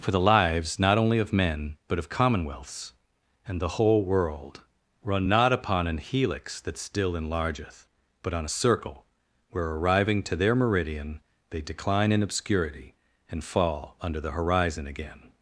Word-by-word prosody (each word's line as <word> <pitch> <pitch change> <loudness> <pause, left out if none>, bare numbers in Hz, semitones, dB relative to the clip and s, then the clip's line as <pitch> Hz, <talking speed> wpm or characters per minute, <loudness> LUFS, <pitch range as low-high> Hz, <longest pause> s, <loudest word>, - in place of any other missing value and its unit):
For - - -4
the 95 -3 +2
lives, 85 -5 +4
not 100 +2 +5
only 115 0 +3
of 105 -1 -2
men, 75 -6 0
but - - -2
of - - -8
Commonwealths, 85 - -1 0.5
and 90 -3 -6
the 90 -2 -3
whole 110 -2 +5
World, 80 -7 -2 0.4
run 100 -2 -1
not 120 +5 +5
upon 90 -8 0
an 80 -1 -3
Helix 130 - -3
that - - -8
still 95 -4 -3
enlargeth; 80 -1 -5 0.4
but 95 - -5
on 80 -2 -4
a - - -8
Circle, 75 - 0 0.4
where 85 -3 -4
arriving 95 +5 +2
to 95 -1 -4
their 100 +7 +3
Meridian, 80 -11 -1 0.3
they 80 - -6
decline 100 +7 0
in 105 0 +3
obscurity, 95 -4 -2 0.3
and - - -8
fall - - -2
under 80 -4 -5
the 80 +1 -6
Horizon 85 -2 0
again. 75 +1 -13
90 Hz, 160 wpm, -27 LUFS, 80-100 Hz, 0.5 s, not